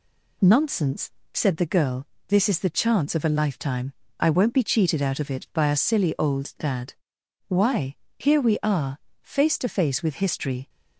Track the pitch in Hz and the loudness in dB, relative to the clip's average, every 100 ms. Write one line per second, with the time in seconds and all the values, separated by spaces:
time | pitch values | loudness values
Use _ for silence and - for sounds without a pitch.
0 | _ _ _ _ 180 233 311 - 143 135 | _ _ _ _ 4 4 2 -2 -2 -2
1 | - - - - 208 160 175 190 139 127 | -10 -16 -12 -2 0 0 0 0 0 -4
2 | - - _ 202 202 180 180 - 226 220 | -10 -20 _ 0 2 -2 -2 -2 0 0
3 | 143 160 156 151 151 - 143 127 131 - | 0 -2 0 0 -2 -2 -4 -4 -6 -10
4 | - _ 165 156 220 269 - 233 185 147 | -20 _ 0 2 2 0 0 0 2 0
5 | 139 135 139 131 - - 147 147 - 214 | 0 -2 -4 -6 -4 -2 0 0 0 0
6 | 180 - 151 139 139 - 151 127 123 - | 0 0 0 -2 -4 -6 -4 -4 -8 -14
7 | _ _ _ _ _ 180 226 240 135 - | _ _ _ _ _ 0 0 0 -4 -8
8 | - _ 285 302 240 208 214 185 135 139 | -20 _ 2 4 2 2 0 0 -2 -6
9 | - _ _ - 302 - 202 - 151 131 | -14 _ _ 0 0 0 -4 0 -2 0
10 | 160 - 196 - 139 127 135 _ _ | -4 -2 -4 -4 -6 -6 -10 _ _